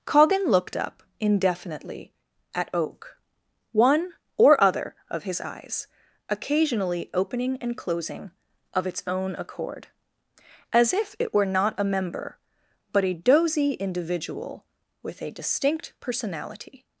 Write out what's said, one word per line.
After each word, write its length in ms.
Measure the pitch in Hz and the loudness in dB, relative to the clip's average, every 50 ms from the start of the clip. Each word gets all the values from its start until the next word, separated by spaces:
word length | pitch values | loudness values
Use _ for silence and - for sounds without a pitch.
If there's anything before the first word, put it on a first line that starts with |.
| _ | _
Coggan 400 | - - 294 302 302 381 392 392 | 4 6 6 6 6 4 0 2
looked 280 | 311 208 180 180 - - | 4 2 2 2 0 -6
up 280 | - 85 - _ _ _ _ _ _ | -6 -6 -6 _ _ _ _ _ _
indefinitely 920 | 220 208 208 190 196 185 175 - - 180 156 143 - 175 151 131 - _ _ _ _ _ _ _ _ _ - | 0 2 2 4 2 0 0 0 -8 -10 -10 -8 -10 -10 -12 -12 -12 _ _ _ _ _ _ _ _ _ -6
at 160 | 175 175 - - | -6 -6 -2 -2
Oak, 440 | 175 160 - - _ - - - _ _ _ _ _ _ _ _ _ _ _ | -2 -2 -2 -6 _ -20 -20 -20 _ _ _ _ _ _ _ _ _ _ _
one 400 | - 214 233 262 294 311 349 359 - _ _ _ _ | 2 4 6 6 4 2 0 -4 -10 _ _ _ _
or 260 | - 226 277 302 - | 6 8 8 8 8
other 340 | 202 190 - - - - _ _ _ _ | 6 2 2 0 -6 -8 _ _ _ _
of 140 | - 160 - | -6 -6 -4
his 160 | 196 175 - | -4 -6 -6
eyes 480 | - 156 - - - - - - - _ _ _ _ _ _ _ _ | -6 -8 -10 -12 -12 -10 -10 -10 -10 _ _ _ _ _ _ _ _
occasionally 840 | - 208 208 - - 294 311 320 294 247 214 196 180 175 175 165 - - | -6 -6 -6 -2 -2 2 2 2 2 0 -2 0 -2 -2 -4 -4 -2 -2
opening 440 | 185 196 - - 240 247 254 262 262 | -2 -2 -2 -2 -4 -2 -2 -4 -4
and 140 | - 240 233 | -4 -6 -6
closing 560 | 233 - - 170 170 165 - 147 151 156 180 _ _ _ _ _ _ _ _ - | -4 -4 -2 -2 -2 -4 -6 -10 -10 -12 -14 _ _ _ _ _ _ _ _ -4
of 140 | - 160 | -2 -2
its 160 | 185 - - _ | -2 -6 -6 _
own 300 | - 190 185 190 190 185 | -4 -4 -2 -2 -4 -6
accord, 520 | - 175 - - - - - - - - - _ _ _ _ _ _ _ _ _ _ _ - - - _ _ | -6 -8 -10 -8 -8 -8 -8 -8 -12 -14 -20 _ _ _ _ _ _ _ _ _ _ _ -20 -20 -20 _ _
as 220 | - 233 240 233 359 | 4 4 4 4 2
if 200 | 392 440 - - _ | -2 -2 -4 -4 _
it 140 | - - - | -4 0 2
were 120 | 208 202 | 2 2
not 300 | 190 190 190 196 208 - | 2 2 0 0 0 0
a 60 | - 202 | -2 -2
member, 560 | 196 196 190 185 175 - - - - - _ _ _ _ _ _ _ _ _ _ _ - | 0 0 0 -2 -4 -6 -8 -10 -10 -12 _ _ _ _ _ _ _ _ _ _ _ 0
but 100 | 202 190 | 0 2
a 100 | 185 180 | 2 -4
dozy 600 | 165 - 247 269 320 339 320 - 302 285 285 262 | 2 4 6 6 6 4 2 0 0 0 0 0
individual 920 | - 202 190 175 180 170 160 180 170 - - 156 - - - - - _ _ _ _ _ _ _ _ - | -2 -4 -4 -4 -4 -4 -2 -4 -4 -4 -6 -8 -8 -8 -8 -10 -12 _ _ _ _ _ _ _ _ -10
with 180 | - - - | -10 -8 -8
a 80 | 156 151 | -10 -10
distinct 640 | - - 147 - - - - 277 320 311 - - _ _ | -8 -8 -6 -6 -4 0 0 0 0 -2 -8 -12 _ _
personality. 880 | - - 240 - - 202 170 151 156 - - - - - - - _ _ _ _ | -8 -6 -6 -4 -6 -6 -6 -8 -8 -10 -12 -14 -16 -18 -18 -20 _ _ _ _